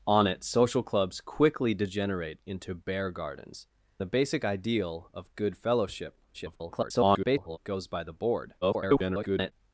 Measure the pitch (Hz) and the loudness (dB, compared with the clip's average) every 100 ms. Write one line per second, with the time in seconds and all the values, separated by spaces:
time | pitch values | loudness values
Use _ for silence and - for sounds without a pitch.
0 | - 104 101 92 - 120 120 127 - 107 | 6 6 6 2 0 4 4 2 0 0
1 | 95 - - - 151 - 123 98 101 98 | 0 -4 -14 4 4 4 0 0 -2 -2
2 | 101 92 80 76 - 92 - 87 87 95 | -2 -2 -6 -10 -10 -10 -8 -8 -4 -4
3 | 95 85 78 67 - - - _ _ _ | -4 -6 -8 -8 -14 -18 -20 _ _ _
4 | 92 123 143 156 104 101 101 113 87 82 | -2 0 0 0 -2 -2 -2 -2 -2 -6
5 | - 90 92 - 104 92 117 120 98 - | -10 -14 -14 -4 -4 -2 0 0 0 -6
6 | 78 _ _ - 82 - 85 - - 123 | -12 _ _ -14 -14 -12 -10 -4 -2 4
7 | 98 98 107 139 82 80 - 95 87 87 | 4 4 4 0 -2 -12 -6 -6 -4 -8
8 | 82 80 113 101 - - 95 98 95 139 | -8 -4 -2 -2 -4 -2 0 0 2 2
9 | 92 95 98 95 92 _ _ | 2 -2 0 0 0 _ _